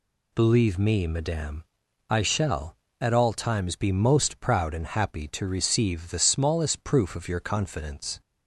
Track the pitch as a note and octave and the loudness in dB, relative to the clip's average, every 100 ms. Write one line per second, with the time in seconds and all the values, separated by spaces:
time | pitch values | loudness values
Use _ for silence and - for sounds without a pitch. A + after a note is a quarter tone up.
0 | _ _ _ - A2+ A#2+ A2+ F2+ G#2 A2 | _ _ _ 2 6 6 4 2 2 2
1 | E2+ E2 D#2+ E2 D2+ D2+ - _ _ _ | 0 -2 -4 -4 -6 -10 -14 _ _ _
2 | _ A2+ G#2 - D3+ D#2 E2 _ _ _ | _ -2 0 0 0 -2 -6 _ _ _
3 | A#2 A#2+ A#2+ - - G#2+ F#2 - G2+ F#2+ | 0 2 2 0 -4 -2 -2 -2 0 2
4 | A#2 D3 - - - A2 D#2+ E2 D#2+ A2 | 4 4 2 -2 0 0 0 -6 -6 -2
5 | G2+ D#2+ D2+ - G2 F#2 - - G#2 E2 | -2 -4 -10 -6 -4 -2 -2 0 0 -2
6 | F2 F2 - - C#3 E3 D3+ - - C#3+ | -6 0 0 2 2 2 -2 -4 0 2
7 | F#2+ E2+ - F2 - G#2 G2 - D#2 D2 | 2 -4 -6 -6 -2 -2 -2 -6 -8 -8
8 | - - _ _ | -10 -10 _ _